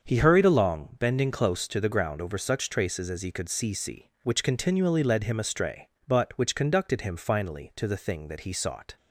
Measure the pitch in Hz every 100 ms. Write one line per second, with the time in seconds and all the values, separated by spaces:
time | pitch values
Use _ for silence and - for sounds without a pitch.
0 | - 123 156 180 196 139 95 80 71 -
1 | 120 131 135 - 107 90 - 107 104 107
2 | 82 73 87 98 - 135 - - 92 -
3 | 90 87 92 - 87 - 117 95 - 60
4 | _ _ 123 - - 127 - 190 180 165
5 | 135 110 104 110 104 - 82 - - _
6 | - 127 - - 123 - 143 185 - 120
7 | 101 85 - 107 92 73 - - 110 101
8 | - 82 76 78 95 90 92 58 - -
9 | _